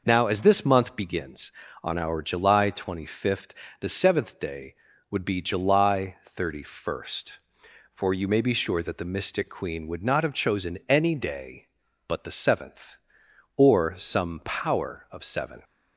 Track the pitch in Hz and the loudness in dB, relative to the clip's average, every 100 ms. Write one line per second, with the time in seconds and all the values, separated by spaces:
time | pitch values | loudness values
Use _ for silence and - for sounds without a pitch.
0 | - 117 113 104 180 202 139 131 117 - | 4 4 4 4 4 4 6 4 4 -6
1 | 90 85 - - - - - - - 85 | -4 -4 -6 -14 -16 -18 -20 -10 -6 -4
2 | 82 80 73 87 95 104 104 - - 85 | -2 -4 -4 0 4 6 4 -2 -10 -10
3 | 78 - 101 98 - - - - 98 - | -10 -2 0 0 -6 -20 -20 -8 -4 4
4 | 185 165 113 - 76 69 67 _ _ _ | 4 4 -2 -8 -8 -8 -14 _ _ _
5 | _ 101 90 92 85 95 92 98 101 98 | _ -4 -2 -4 -2 -2 4 4 4 2
6 | 95 - - - 87 76 71 - - 67 | -4 -10 -20 -6 -4 -4 -14 -10 -8 -6
7 | - - - - _ _ - - _ _ | -8 -10 -10 -16 _ _ -20 -20 _ _
8 | 95 95 98 107 123 117 - 87 85 - | 0 0 2 2 2 -2 0 -2 -2 -6
9 | 87 95 - - - - 92 82 78 85 | -6 -4 -4 -4 -6 -8 -6 -6 -6 -6
10 | 107 143 160 - 127 104 90 85 - 143 | 0 0 0 -2 -2 -2 -4 -8 2 2
11 | 165 151 95 69 65 64 _ _ _ _ | 2 -2 -4 -6 -12 -18 _ _ _ _
12 | - 82 - - - 113 69 - - - | -6 -4 -4 0 2 0 -4 -18 -20 -20
13 | _ _ _ _ _ - 139 101 82 92 | _ _ _ _ _ 6 6 8 2 -2
14 | - 104 85 80 - - 165 117 67 - | -2 0 -2 -6 -8 -6 -2 -2 -2 -10
15 | _ 90 - - 67 - _ _ _ | _ -14 -8 -6 -8 -14 _ _ _